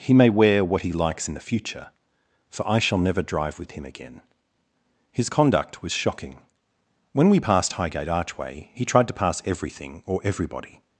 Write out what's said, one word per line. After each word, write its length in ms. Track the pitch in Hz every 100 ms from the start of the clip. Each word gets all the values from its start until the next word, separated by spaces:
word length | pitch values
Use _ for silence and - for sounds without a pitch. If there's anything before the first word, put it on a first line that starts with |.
He 120 | -
may 160 | 131 120
wear 340 | 104 107 101
what 160 | 90 92
he 100 | 90
likes 360 | 82 82 78 -
in 80 |
the 80 | 73
future, 460 | - 117 - - 71 _ _ _ _ _ _
for 160 | - -
I 140 | 110
shall 180 | - 98
never 240 | 92 90
drive 380 | 78 82 76 -
with 120 | 85
him 120 | -
again. 380 | 69 64 64 62 _ _ _ _ _ _ _ _ _
His 160 | - 120
conduct 560 | - 147 90 - -
was 100 | 90
shocking. 460 | - - - 67 65 _ _ _ _ _ _ _
When 160 | 139 180
we 100 | 202
passed 340 | - 95 -
Highgate 380 | - 85 78 76
Archway, 580 | 85 85 - 65 71 -
he 100 | -
tried 240 | 123 123 113
to 60 |
pass 280 | 101 92 - -
everything 560 | 87 73 - 69 71
or 160 | - 92
everybody. 600 | 101 92 80 65 - _ _